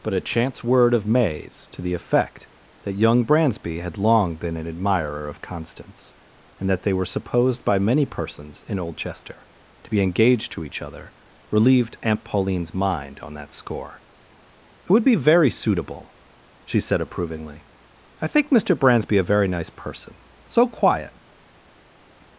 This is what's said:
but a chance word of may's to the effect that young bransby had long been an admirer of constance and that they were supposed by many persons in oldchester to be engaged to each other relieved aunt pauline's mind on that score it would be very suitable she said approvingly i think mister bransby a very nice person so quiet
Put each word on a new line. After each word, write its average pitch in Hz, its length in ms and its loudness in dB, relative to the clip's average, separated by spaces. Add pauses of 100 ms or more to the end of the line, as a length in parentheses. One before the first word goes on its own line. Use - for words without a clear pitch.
but 104 100 -2
a 92 80 0
chance - 420 -2
word 120 300 4
of 107 120 0
may's 95 640 -2
to - 100 -12
the 87 120 -2
effect - 540 -2 (360)
that 101 100 -6
young 113 300 4
bransby 123 560 0
had 87 200 -6
long 101 380 2
been 82 200 -6
an 80 100 -6
admirer 82 600 -2
of 73 140 -12
constance - 760 -12 (440)
and 98 100 -2
that 92 140 0
they 98 100 0
were 92 120 0
supposed 123 580 -2
by 101 140 2
many 117 280 2
persons 76 600 -10
in 101 120 -4
oldchester - 680 -10 (360)
to - 60 -20
be 104 120 2
engaged 110 500 2
to 82 140 -6
each - 160 -10
other 73 320 -12 (380)
relieved 120 500 4
aunt 107 220 -2
pauline's 95 500 -2
mind 82 480 -4
on 76 140 -12
that 73 180 -14
score 73 480 -10 (840)
it - 40 -20
would 220 160 4
be 247 140 4
very 151 340 6
suitable 80 640 -4 (480)
she - 160 -2
said 95 220 0
approvingly 80 640 -8 (560)
i 156 80 -4
think 294 240 0
mister 196 220 4
bransby 120 420 4
a 95 60 4
very 101 260 2
nice 87 220 -4
person - 460 -14 (280)
so 247 240 2
quiet 131 420 0 (1300)